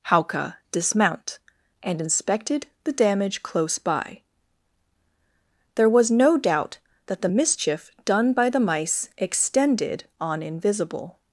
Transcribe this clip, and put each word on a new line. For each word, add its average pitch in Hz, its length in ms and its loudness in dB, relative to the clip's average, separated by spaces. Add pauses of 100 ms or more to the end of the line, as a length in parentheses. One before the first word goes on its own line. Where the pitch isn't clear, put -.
Hauke 160 480 0 (160)
dismount - 680 -2 (420)
and 165 200 -6
inspected 220 680 -2 (160)
the 311 80 -4
damage 196 520 0
close - 360 -4
by: - 420 -6 (1500)
there 220 140 4
was 233 220 4
no 269 260 6
doubt 165 420 -2 (280)
that 190 140 -6
the 190 80 0
mischief 190 640 -2 (140)
done 226 280 2
by 247 160 2
the 262 100 0
mice 165 580 -2
extended - 880 0 (140)
on 160 220 -4
invisible. 170 760 -4 (140)